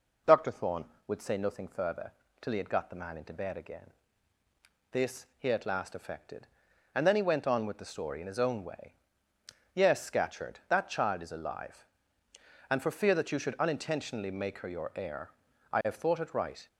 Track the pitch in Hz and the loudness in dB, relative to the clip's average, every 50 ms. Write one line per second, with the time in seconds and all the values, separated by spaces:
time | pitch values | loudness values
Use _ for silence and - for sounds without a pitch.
0 | _ _ _ _ _ - 160 156 - 127 - - - 92 87 85 80 - - _ | _ _ _ _ _ 8 8 8 8 -6 -4 -2 -2 -2 -2 -2 -6 -10 -16 _
1 | _ - 104 - - - 110 98 101 101 - - 95 - - - 92 85 82 - | _ -6 -6 -4 -2 -4 -2 0 0 -2 -2 -4 -12 -10 -4 -2 -2 -2 -2 -4
2 | - - _ _ _ _ _ _ - 131 113 101 90 - - 95 - - - 87 | -10 -12 _ _ _ _ _ _ -6 -4 -2 -2 -2 0 -2 -2 -2 -2 -12 -10
3 | 90 85 82 78 76 - 82 85 98 95 87 85 78 - 80 85 95 - _ _ | -8 -8 -8 -10 -12 -12 -8 -6 -6 -6 -6 -8 -10 -12 -14 -14 -16 -20 _ _
4 | _ _ _ _ _ _ _ _ _ _ _ _ _ _ _ _ _ _ - 127 | _ _ _ _ _ _ _ _ _ _ _ _ _ _ _ _ _ _ 0 0
5 | 131 120 - - - _ _ _ - 131 117 107 - 107 95 92 87 - - 92 | 0 0 -2 -12 -16 _ _ _ 0 2 2 2 2 0 -2 -2 -2 -4 -10 -12
6 | - - 82 - _ - - - - _ _ _ _ _ _ _ _ _ _ 127 | -10 -10 -10 -10 _ -16 -16 -16 -16 _ _ _ _ _ _ _ _ _ _ 4
7 | 151 180 208 214 202 180 160 139 - 139 123 117 110 104 98 - 92 - - - | 6 6 6 6 4 4 2 2 4 2 2 2 2 -2 -6 -8 -12 -12 -8 -6
8 | 85 76 71 78 85 95 95 120 123 127 123 107 90 85 - - - - _ _ | -4 -4 -4 -6 -6 -6 0 2 2 2 2 -2 -6 -8 -10 -12 -16 -20 _ _
9 | _ _ _ _ _ _ _ _ _ - - _ _ _ _ 175 190 185 147 - | _ _ _ _ _ _ _ _ _ -20 -20 _ _ _ _ 6 6 6 6 4
10 | - - - 110 87 80 - - 76 60 - - _ _ 170 196 196 - - - | 0 0 2 2 2 2 -2 -8 -8 -8 -10 -16 _ _ 2 2 2 -2 -2 0
11 | 123 107 95 85 85 82 85 82 80 73 - - - - - - - _ _ _ | 0 0 0 -2 -6 -8 -8 -6 -6 -6 -6 -6 -10 -12 -14 -20 -20 _ _ _
12 | _ _ _ _ _ _ - - - - - - - - 135 131 - 160 - - | _ _ _ _ _ _ -20 -20 -20 -20 -20 -20 -2 -2 -2 0 0 -2 0 4
13 | 208 202 190 165 147 - 156 139 - 139 120 - 151 170 151 120 - - 160 147 | 4 4 4 4 2 0 -2 -2 -2 -2 0 0 0 0 0 -2 -2 -2 -2 -2
14 | - - - 113 98 95 95 98 101 98 95 - - 95 87 85 78 - - - | -2 -4 -4 -4 -4 -4 -2 -2 -2 -4 -4 -6 -8 -6 -6 -4 -6 -6 -4 -6
15 | 98 85 73 65 80 - _ _ _ _ _ _ _ _ - 113 - 107 - - | -6 -4 -6 -8 -10 -12 _ _ _ _ _ _ _ _ 0 2 2 0 -4 0
16 | - 160 170 160 165 - - 123 90 76 69 - - _ _ | 0 0 0 0 -2 -2 -2 -2 -2 -2 -6 -14 -20 _ _